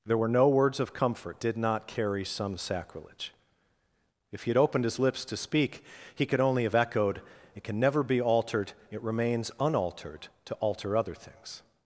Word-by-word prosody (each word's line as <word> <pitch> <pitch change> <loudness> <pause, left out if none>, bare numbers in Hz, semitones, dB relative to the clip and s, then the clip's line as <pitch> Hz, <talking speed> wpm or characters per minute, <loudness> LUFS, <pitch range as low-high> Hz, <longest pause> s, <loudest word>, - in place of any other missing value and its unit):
There 115 +1 +2
were 115 0 +1
no 125 +3 +6
words 135 0 +4
of 130 - -2
comfort 120 -2 -3
did 115 -1 -2
not 110 -1 -1
carry 100 -4 -3
some 100 0 -4
sacrilege. 90 - -7 1.0
If - - -11
he 120 - -1
had 120 - +1
opened 130 -3 +4
his 115 - -1
lips 130 0 +1
to - - -6
speak, 150 -5 0 0.3
he 145 - 0
could 135 -2 +1
only 130 -2 +3
have 110 0 -1
echoed, 115 -4 +2 0.3
"It 100 - -16
can 110 -1 -6
never 140 +4 +3
be 125 -1 +1
altered, 115 -4 +1 0.2
it 110 +2 -9
remains 115 +1 -1
unaltered, 135 - -2 0.2
to - - -6
alter 105 0 -2
other 115 - 0
things." - - -15
115 Hz, 180 wpm, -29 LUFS, 110-130 Hz, 1.0 s, no